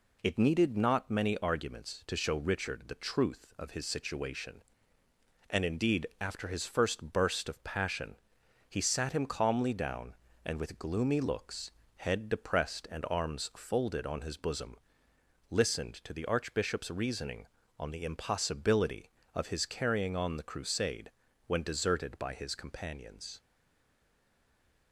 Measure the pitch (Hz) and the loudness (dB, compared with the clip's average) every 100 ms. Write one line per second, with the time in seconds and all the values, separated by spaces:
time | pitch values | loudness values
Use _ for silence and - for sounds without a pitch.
0 | _ _ 95 87 120 165 165 107 117 131 | _ _ 0 6 6 6 4 6 4 4
1 | - 104 107 104 87 82 73 60 - - | 2 2 2 2 2 2 -2 -8 -12 -12
2 | - 85 - 78 78 92 - 65 - - | -6 -2 0 2 2 0 0 -8 -10 -10
3 | - - 110 62 - - 80 82 - - | -2 2 2 0 -16 -12 -8 -6 -4 -4
4 | - 71 69 67 - - _ _ _ _ | -4 -4 -4 -6 -10 -12 _ _ _ _
5 | _ _ _ _ _ 101 87 82 113 98 | _ _ _ _ _ 2 2 2 4 4
6 | 78 _ 98 - 95 87 - - 113 - | 0 _ -8 -6 -4 -4 -2 4 4 2
7 | 78 92 92 - - - - 98 95 - | 0 4 4 2 -4 -8 -4 -2 -2 -2
8 | 55 - _ _ _ _ _ 101 - - | -8 -10 _ _ _ _ _ 0 0 0
9 | 131 151 135 - 110 117 123 101 73 62 | 0 0 0 4 4 6 2 0 -2 -2
10 | 62 - _ - 82 80 78 - 80 95 | -8 -14 _ -8 -4 -2 -2 -4 -2 2
11 | 127 147 131 60 - - - _ _ - | 4 2 2 -2 -4 -10 -10 _ _ -6
12 | - 98 107 113 - 92 73 - - 82 | 0 0 0 -2 2 2 2 -4 -8 -6
13 | - 87 80 73 - - - 120 123 76 | 0 0 0 -2 -6 -10 0 0 2 -2
14 | 64 73 78 73 85 76 62 - _ _ | -2 -4 -6 -4 -2 -2 -6 -14 _ _
15 | _ _ _ _ _ 92 117 - 64 58 | _ _ _ _ _ 2 4 2 -6 -10
16 | - - - 120 - - 98 - - 90 | -10 -6 0 0 0 -2 0 -2 -4 -2
17 | 120 117 71 58 52 _ _ - 76 82 | -2 -2 -6 -8 -14 _ _ -8 -6 -4
18 | 82 80 - 101 - 73 78 110 82 58 | -4 -4 -2 -2 -2 0 4 6 4 -2
19 | - _ _ - - 87 - - 123 110 | -14 _ _ -6 -4 -4 -4 -2 0 2
20 | 95 90 90 78 - 80 - - 95 58 | 0 0 0 -2 -6 -8 -4 0 0 -2
21 | 52 _ _ _ - 87 80 76 92 87 | -12 _ _ _ 0 0 0 0 2 2
22 | 69 - 67 69 71 - 73 - 82 71 | 0 -6 -6 -6 -8 -8 -10 -8 -8 -8
23 | 57 52 - - _ _ _ _ _ _ | -12 -14 -14 -16 _ _ _ _ _ _
24 | _ _ _ _ _ _ _ _ _ | _ _ _ _ _ _ _ _ _